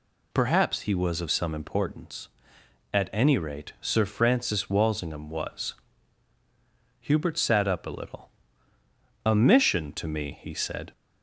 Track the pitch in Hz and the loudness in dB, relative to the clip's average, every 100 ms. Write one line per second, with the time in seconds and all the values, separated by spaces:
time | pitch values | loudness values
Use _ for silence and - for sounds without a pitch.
0 | _ _ _ - 120 170 185 - - 92 | _ _ _ 0 2 2 2 -2 -2 0
1 | 90 82 82 - 82 78 76 101 95 - | 0 0 -2 -2 -2 -2 -2 -2 -2 -6
2 | 82 - - _ _ - _ _ _ 101 | -14 -14 -16 _ _ -20 _ _ _ -2
3 | 95 104 135 120 78 73 - - - 113 | 0 2 2 2 0 -6 -12 -12 -2 0
4 | 101 - 117 123 - 104 - 98 110 104 | 0 2 2 2 -2 -4 0 2 2 0
5 | 82 76 76 80 - - - - _ _ | -6 -8 -6 -6 -6 -8 -12 -12 _ _
6 | _ _ _ _ _ _ _ _ _ _ | _ _ _ _ _ _ _ _ _ _
7 | - 151 160 - - 110 98 90 - 87 | 0 2 2 -2 2 2 2 -2 -4 -8
8 | 82 - - _ _ _ _ _ _ _ | -10 -12 -18 _ _ _ _ _ _ _
9 | _ _ 110 107 127 262 - 87 76 - | _ _ 2 6 8 6 6 0 -4 -6
10 | 82 76 73 - - 85 - 80 78 _ | -4 -4 -4 -8 -10 -8 -6 -6 -8 _
11 | _ _ | _ _